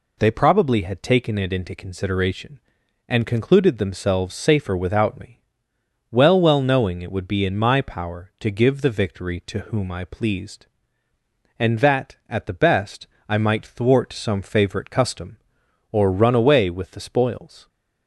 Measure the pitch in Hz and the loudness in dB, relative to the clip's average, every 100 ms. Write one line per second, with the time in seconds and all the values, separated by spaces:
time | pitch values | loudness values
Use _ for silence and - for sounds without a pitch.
0 | _ _ 107 - 147 185 151 113 90 95 | _ _ 0 2 2 2 2 -2 -2 -10
1 | - 127 - 104 95 92 90 87 95 90 | 0 0 0 -6 -4 -6 -8 -12 -14 -8
2 | 95 92 92 - - 143 _ _ _ _ | -4 0 0 -2 -14 -20 _ _ _ _
3 | _ 123 113 117 - 190 190 117 98 95 | _ -2 0 -4 4 4 4 0 -6 -4
4 | 101 92 92 - - 151 - 92 90 104 | -2 -2 -2 -4 0 2 0 -4 0 0
5 | 107 - - _ _ _ _ _ _ _ | 0 -2 -20 _ _ _ _ _ _ _
6 | _ 113 147 190 165 143 131 131 104 87 | _ 4 4 6 4 2 2 0 0 -4
7 | 87 95 90 101 98 101 113 135 - - | -6 -6 -4 -2 -2 0 0 0 -2 -10
8 | 87 87 92 _ 110 101 120 139 139 110 | -10 -10 -16 _ -8 2 2 2 -4 -2
9 | 95 - 90 87 - 104 - 110 92 87 | -4 -4 -8 -8 -8 -10 -6 -6 -6 -8
10 | 90 - 113 92 101 - _ _ _ _ | -12 -6 -4 -4 -8 -18 _ _ _ _
11 | _ _ _ _ _ _ 117 113 143 135 | _ _ _ _ _ _ 0 4 2 2
12 | - - _ 113 - 92 165 117 98 - | -4 -20 _ -8 -6 0 2 2 -2 -16
13 | - _ - 107 107 110 - - 123 131 | -20 _ -4 0 0 0 -6 -2 2 2
14 | - - - 98 - 110 101 98 - - | 2 -8 -4 -4 -2 0 0 -2 -4 -2
15 | 123 - 90 - _ _ _ _ _ 107 | -2 -4 -16 -18 _ _ _ _ _ 0
16 | 98 92 117 123 120 143 95 87 90 104 | 2 4 2 4 4 4 2 -4 -12 -12
17 | - 123 123 110 165 - _ _ _ _ | -6 -2 -2 -4 -14 -20 _ _ _ _